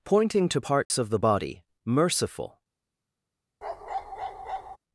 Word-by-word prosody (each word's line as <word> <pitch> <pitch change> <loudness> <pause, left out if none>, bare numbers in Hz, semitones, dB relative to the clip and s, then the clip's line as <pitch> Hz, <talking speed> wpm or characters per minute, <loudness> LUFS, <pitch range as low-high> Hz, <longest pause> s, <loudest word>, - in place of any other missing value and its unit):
Pointing 205 -3 +3
to 145 -4 0
parts 140 -1 +1
of 120 -4 -1
the 110 - +2
body 100 -4 0 0.2
Merciful. 150 +10 +1
140 Hz, 85 wpm, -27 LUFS, 110-180 Hz, 0.2 s, Pointing